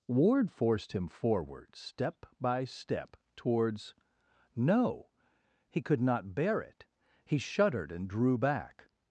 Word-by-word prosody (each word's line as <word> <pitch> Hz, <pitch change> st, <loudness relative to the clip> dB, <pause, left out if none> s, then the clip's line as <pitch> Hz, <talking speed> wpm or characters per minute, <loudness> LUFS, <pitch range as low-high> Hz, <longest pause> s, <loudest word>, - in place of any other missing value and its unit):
Ward 195 Hz, -, +5 dB
forced 115 Hz, -, 0 dB
him 95 Hz, -5 st, -2 dB
forward 85 Hz, -, -3 dB
step -, -, -6 dB
by 125 Hz, +1 st, 0 dB
step 125 Hz, -, -7 dB, 0.2 s
towards 115 Hz, -3 st, -1 dB, 0.6 s
no! 195 Hz, -, +2 dB, 0.6 s
he 170 Hz, -, -2 dB
could 150 Hz, -5 st, +1 dB
not 120 Hz, -7 st, +1 dB
bear -, -, +1 dB
it; -, -, -18 dB, 0.4 s
he 150 Hz, -, 0 dB
shuddered 200 Hz, -, +1 dB
and 90 Hz, +3 st, -7 dB
drew 125 Hz, +5 st, +3 dB
back. 135 Hz, +3 st, -2 dB
125 Hz, 125 wpm, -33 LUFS, 110-145 Hz, 0.6 s, Ward